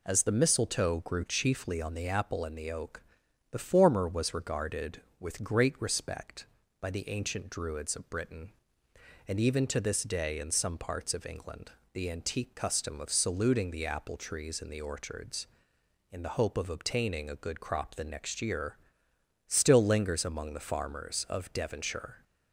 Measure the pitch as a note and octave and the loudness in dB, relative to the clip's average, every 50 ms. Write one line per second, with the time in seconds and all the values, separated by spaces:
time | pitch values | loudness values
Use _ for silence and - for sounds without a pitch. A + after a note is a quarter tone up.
0 | _ - G2 - - G#2+ G#2 A2+ D#3+ E3 - - A#2 - - - G2 E2+ E2+ E2 | _ 2 2 4 4 4 4 4 6 6 6 4 2 0 2 2 2 2 2 0
1 | - - - F2 F2 - - - - C3 C3 - - - F2 E2 D#2 D#2+ E2 E2 | -2 -2 -2 -2 0 0 -2 2 2 2 0 0 -2 -4 -4 -2 -2 -4 -4 -4
2 | E2+ F2 F#2+ G2+ G#2 - G2 F2+ E2+ D#2 D#2+ D#2+ D#2 D#2+ E2 D#2+ D#2 - - - | -2 0 0 0 0 0 -2 -2 -2 -4 -6 -6 -6 -4 -4 -4 -6 -8 -10 -20
3 | - - _ _ _ _ _ _ _ _ - A#2+ - - - F3+ F#3+ F3 B2 G2 | -20 -20 _ _ _ _ _ _ _ _ -8 -8 -2 4 8 10 10 10 8 6
4 | F2+ E2 - E2+ D#2+ - - E2+ - - D#2 D2+ D2+ D#2 D2+ D2+ D2+ D#2 - - | 2 2 0 0 -2 0 -2 -4 -4 -2 -2 -2 -2 -2 -2 -4 -4 -6 -8 -12
5 | - _ _ _ F2 E2+ - - G2+ - G#2+ A2+ B2 C3+ - - A2+ G#2+ - - | -20 _ _ _ -8 -8 -6 -6 -4 2 4 4 4 4 2 -2 -2 -2 -2 -2
6 | - - - - - - - - - _ _ _ _ _ _ _ - F#2+ F#2 G2+ | -2 -4 -8 -8 -8 -14 -16 -18 -18 _ _ _ _ _ _ _ -6 -4 -4 -4
7 | F#2 - G2+ G#2 G2 - - G#2 F2+ F2 - - E2+ E2 D2+ D2+ D2 - - E2 | -4 -4 -4 -4 -2 -4 -4 -6 -8 -8 -6 -4 -4 -4 -4 -4 -4 -4 -6 -6
8 | - _ - E2 E2+ - E2+ E2 E2 - - _ _ _ _ _ _ _ _ - | -6 _ -6 -6 -6 -6 -10 -14 -14 -14 -16 _ _ _ _ _ _ _ _ -20
9 | - - - - - - G2 G#2 A2 B2+ B2+ C3+ C3+ C3 - A#2+ G#2 G#2+ G2 - | -20 -20 -20 -16 -6 -4 0 2 4 4 4 2 0 2 0 0 2 2 0 0
10 | - A2 - F2 D#2 D#2 D#2 D2+ D2+ D#2 - - - F#2 E2+ E2 - - E2 D#2+ | -2 -2 0 0 0 0 -2 -4 -4 0 0 0 0 0 -2 -4 -4 -4 -6 -4
11 | - - - E2 - E2+ E2 D#2+ - - - - - - - _ _ _ _ F#2 | -4 -4 -4 -4 -6 -10 -12 -10 -12 -12 -12 -12 -14 -18 -20 _ _ _ _ -4
12 | F#2 F2 E2+ E2+ - - - - A#2+ - _ - - F#2+ - - - - D2+ D2 | -4 -4 -4 -4 -6 -2 -2 -2 -4 -4 _ -4 -2 0 0 -2 -2 -4 -8 -8
13 | C#2+ - - - - G2+ F2 F#2 G#2+ B2 C3 A#2 F#2+ F2 E2+ E2 D#2+ D#2 D2 D2 | -6 0 0 2 2 2 2 4 4 4 4 4 2 -2 -4 -4 -4 -4 -4 -4
14 | - - - - - - E2 D#2 D2+ D#2+ D#2+ - - D2+ D2+ D2+ D2+ D2 C#2+ - | -6 -8 -8 -8 -6 -8 -6 -6 -6 -6 -6 -6 -8 -8 -8 -6 -6 -6 -6 -6
15 | - - - - - - - - - - _ _ _ _ _ _ _ _ _ _ | -8 -10 -10 -10 -10 -8 -8 -8 -8 -10 _ _ _ _ _ _ _ _ _ _
16 | _ _ F#2+ F2 E2+ - - - A#2 G2 - G#2 F2+ F2+ E2 D#2 - - - A#2+ | _ _ -10 -8 -6 -4 0 2 2 2 2 -2 -2 -2 -6 -4 -4 -2 0 0
17 | A#2 G#2+ E2+ D2+ D2 D2+ D2 - - E2+ D#2+ - - - - D2+ C#2+ - - - | 0 0 -2 -4 -4 -6 -8 -6 -6 -8 -8 -6 -4 -2 -2 -2 -2 -4 -6 -8
18 | D#2+ E2 D#2 C#2+ - - - - A#2 A2+ E2+ D2 D2 D2 - _ - _ _ _ | -8 -6 -8 -8 -8 -8 -6 -4 -2 -2 -2 -2 -4 -6 -10 _ -20 _ _ _
19 | _ _ _ _ _ _ _ _ _ _ - - - - C#3 A#2+ G#2+ G2+ G#2+ G#2+ | _ _ _ _ _ _ _ _ _ _ 2 4 8 10 10 10 10 8 6 6
20 | G#2 F2+ E2 D#2 - F2+ D#2 D2+ D2+ D2+ D2+ D2+ - - - D2 C#2+ C#2 D2 C#2+ | 4 2 0 0 -2 -2 -4 -4 -6 -6 -8 -8 -4 -2 -2 -2 -2 -4 -6 -8
21 | - - - - - - F#2+ G2 F2 - _ F#2+ D#2+ D#2+ D#2+ D2 - - - - | -8 -6 -6 -6 -4 -2 -4 -4 -4 -4 _ -4 -4 -4 -6 -6 -6 -6 -6 -6
22 | - - - - _ _ _ _ _ _ | -10 -10 -16 -20 _ _ _ _ _ _